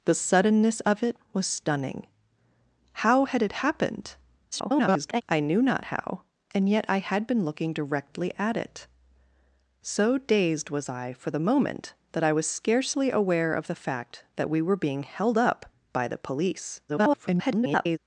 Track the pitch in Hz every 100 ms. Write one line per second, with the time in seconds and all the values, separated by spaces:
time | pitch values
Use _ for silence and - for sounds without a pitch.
0 | - 165 - 185 208 214 220 226 208 208
1 | 240 - _ 190 185 - - 143 131 -
2 | - _ _ _ _ _ _ _ _ -
3 | 214 262 269 247 202 - 277 - - -
4 | - - _ _ _ - 202 285 190 180
5 | 147 240 - 160 147 190 262 - - -
6 | - - _ _ _ 202 196 214 - 190
7 | - 202 220 240 156 151 160 160 143 143
8 | - - 175 - 208 226 - - - _
9 | _ _ _ _ _ _ _ _ - -
10 | 208 269 269 214 175 151 - 147 143 123
11 | 123 127 165 147 165 277 190 - - _
12 | _ 165 156 156 160 - - 233 262 277
13 | 269 - 185 170 165 156 156 175 - 127
14 | 120 - _ - 151 160 165 196 151 139
15 | 143 - 208 220 233 - - _ _ 127
16 | 123 - - 135 185 - - - _ 147
17 | 214 285 - 180 - 185 233 190 175 165